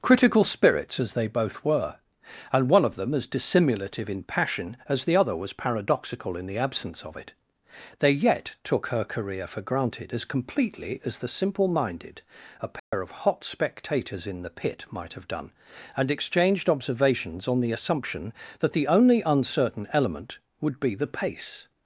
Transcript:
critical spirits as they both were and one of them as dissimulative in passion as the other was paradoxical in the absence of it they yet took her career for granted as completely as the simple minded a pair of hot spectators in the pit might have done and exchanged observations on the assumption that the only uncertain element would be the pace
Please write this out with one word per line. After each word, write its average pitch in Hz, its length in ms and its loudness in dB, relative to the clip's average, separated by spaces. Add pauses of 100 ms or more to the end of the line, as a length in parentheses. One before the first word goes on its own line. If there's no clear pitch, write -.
critical 247 420 6
spirits - 560 4
as 120 140 -2
they 113 140 0
both 110 360 -4
were 120 340 0 (540)
and 131 180 2
one 175 160 6
of 107 100 0
them 104 180 -2
as 131 140 -2
dissimulative 117 800 0
in 95 140 -4
passion 107 540 -4 (120)
as 139 160 0
the 165 100 2
other 147 200 2
was 92 180 -6
paradoxical 110 800 -2
in 90 120 -6
the 98 100 -6
absence - 480 -4
of 78 100 -12
it - 180 -14 (680)
they 143 100 6
yet 156 540 2
took - 240 0
her 113 160 -2
career 98 420 -4
for - 160 -8
granted 123 500 -2
as - 140 -4
completely - 800 -4
as - 140 -6
the 127 80 -6
simple 196 400 0
minded 127 560 -2 (380)
a 110 60 -4
pair - 340 -6
of 90 100 -8
hot - 320 0
spectators - 840 -4
in 92 160 -6
the 87 80 -8
pit - 400 -6
might 85 240 -10
have - 140 -14
done 78 240 -8 (440)
and 135 140 0
exchanged 175 580 2
observations 123 800 2
on 127 120 2
the 120 120 2
assumption 113 600 -4 (260)
that 160 140 0
the 143 140 0
only 233 340 6
uncertain 131 720 2
element 117 460 0 (200)
would 151 200 -4
be 120 160 0
the 139 120 -4
pace - 600 -8 (180)